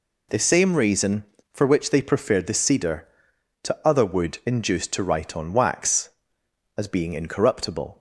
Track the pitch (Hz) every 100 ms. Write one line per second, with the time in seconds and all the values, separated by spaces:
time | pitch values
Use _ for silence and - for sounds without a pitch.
0 | _ _ _ 110 - 170 190 170 107 98
1 | 98 104 - _ _ - 131 143 - 143
2 | - 139 - 98 87 107 - 131 87 78
3 | - _ _ _ _ _ - - 156 139
4 | 101 90 85 - - 123 104 87 - -
5 | 90 80 73 85 80 107 113 - - -
6 | - _ _ _ _ _ _ - 101 92
7 | 85 78 82 - 117 - - 78 67 -